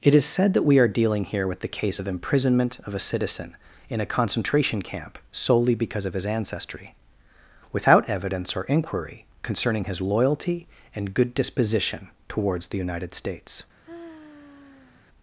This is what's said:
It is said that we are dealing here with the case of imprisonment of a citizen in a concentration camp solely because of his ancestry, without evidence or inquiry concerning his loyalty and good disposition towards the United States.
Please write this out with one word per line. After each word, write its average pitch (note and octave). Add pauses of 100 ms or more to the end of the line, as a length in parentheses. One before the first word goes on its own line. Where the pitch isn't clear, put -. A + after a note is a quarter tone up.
It C#3+
is C#3+
said F#3
that G3+
we C#3+
are B2
dealing G#2+
here G2
with F#2
the -
case -
of F#2+
imprisonment B2
of G2+
a F#2+
citizen F#2+ (320)
in A#2
a G#2+
concentration A#2
camp - (140)
solely A#2+
because A2
of F2+
his F#2+
ancestry, - (760)
without -
evidence F#2
or F#2
inquiry F#2 (180)
concerning A2
his F#2
loyalty C3+ (280)
and G2+
good B2
disposition A2 (180)
towards F#2+
the -
United F2+
States. - (1600)